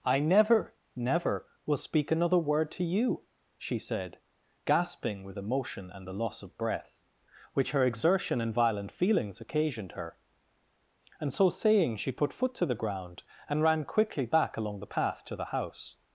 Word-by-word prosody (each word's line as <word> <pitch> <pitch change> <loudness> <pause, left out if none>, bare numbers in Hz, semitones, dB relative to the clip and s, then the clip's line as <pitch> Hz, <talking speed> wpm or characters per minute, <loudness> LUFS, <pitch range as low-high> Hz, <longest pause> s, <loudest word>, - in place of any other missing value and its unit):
'I 130 +2 +3
never, 210 +9 +5 0.2
never, 130 +8 0 0.2
will 150 -1 +2
speak 150 +2 0
another 170 +2 +4
word 155 -1 +1
to 180 - -3
you,' 195 +9 0 0.3
she - - -3
said, - - -4 0.5
gasping 105 - +1
with 95 +1 -11
emotion 100 -3 -3
and 95 -2 -12
the 95 - -7
loss 115 +2 -2
of - - -14
breath, - - -4 0.5
which 135 - +1
her 135 -3 +4
exertion 125 - +2
and 115 -1 -2
violent 110 -4 +1
feelings 175 - +1
occasioned 125 - -2
her, 85 -1 -8 1.0
and 145 -2 -2
so 185 +8 +5
saying 190 - +3
she 130 - -2
put 145 +3 -1
foot 255 0 -1
to 180 - +1
the 125 -6 0
ground 95 -5 -5 0.3
and 150 +1 0
ran 160 -1 +3
quickly 215 - +1
back 160 +7 +2
along 105 -2 -3
the - - -10
path - - -1
to - - -6
the - - -7
house. - - -4
135 Hz, 170 wpm, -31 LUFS, 110-170 Hz, 1.0 s, never